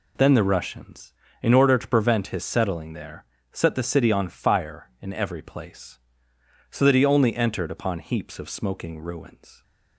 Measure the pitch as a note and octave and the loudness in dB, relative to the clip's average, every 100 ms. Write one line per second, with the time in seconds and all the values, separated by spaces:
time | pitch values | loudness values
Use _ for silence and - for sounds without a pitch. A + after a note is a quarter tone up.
0 | _ - C3+ B2+ G2 F#2 - - - - | _ 2 4 6 4 0 -2 -14 -18 -20
1 | - _ _ _ A#2 B2 C3+ B2+ - A#2 | -20 _ _ _ 4 6 6 2 2 2
2 | G#2+ A2 - F2+ - A#2+ G#2+ E2+ D#2+ D#2+ | 2 0 -2 -8 -2 -2 0 -2 -8 -12
3 | D#2 D#2 _ _ _ - D#3+ - A#2+ C#3+ | -14 -16 _ _ _ -2 -2 0 -2 2
4 | A#2+ G2+ F2+ - A#2+ G2+ D#2 D#2 - _ | 2 2 -2 -2 0 0 -2 -14 -20 _
5 | G2 F#2 G2+ E2+ - - D#2+ - - - | -10 -6 -4 -6 -10 -14 -14 -18 -20 -20
6 | _ _ _ _ _ _ _ - C#3 C3 | _ _ _ _ _ _ _ 0 2 4
7 | C#3 C#3+ B2+ B2 A#2 G2+ E2 E2 F#2+ E2+ | 4 4 2 2 -4 -2 -6 -4 -4 -6
8 | - A#2+ - - F2+ - G2+ F#2+ E2+ D#2+ | -4 -6 -6 -14 -12 -6 -6 -6 -8 -10
9 | E2 E2+ D#2 - - _ _ _ _ | -10 -10 -14 -20 -20 _ _ _ _